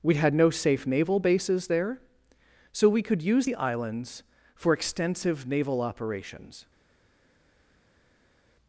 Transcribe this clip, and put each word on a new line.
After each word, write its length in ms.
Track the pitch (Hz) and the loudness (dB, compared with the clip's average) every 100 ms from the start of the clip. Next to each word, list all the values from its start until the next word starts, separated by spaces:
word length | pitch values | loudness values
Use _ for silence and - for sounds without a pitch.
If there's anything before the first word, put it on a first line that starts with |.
We 120 | 156 | 2
had 180 | 147 156 | 2 2
no 160 | 151 165 | 6 4
safe 380 | 156 160 139 131 | 4 0 0 0
naval 320 | 131 165 196 | 0 0 0
bases 480 | 185 185 - 185 - | 2 0 0 -4 0
there, 340 | 170 196 262 _ _ _ _ _ _ _ | -2 -2 -8 _ _ _ _ _ _ _
so 160 | - 214 | 2 4
we 140 | 220 | 4
could 200 | - 196 | 0 -2
use 260 | 160 247 | 2 0
the 120 | 254 | 0
islands 680 | - 131 120 117 113 123 - _ _ _ | -2 -2 -2 -4 -6 -10 -16 _ _ _
for 180 | _ 170 | _ 0
extensive 760 | 151 - - 170 175 180 151 127 | 0 -2 -4 -4 -2 -2 -4 -2
naval 340 | 143 143 127 | -2 0 -2
operations. 840 | 120 - 113 98 - - 101 - - _ _ _ _ _ _ _ _ _ _ _ _ _ _ _ _ _ _ _ | -4 -4 -6 -6 -8 -18 -18 -20 -20 _ _ _ _ _ _ _ _ _ _ _ _ _ _ _ _ _ _ _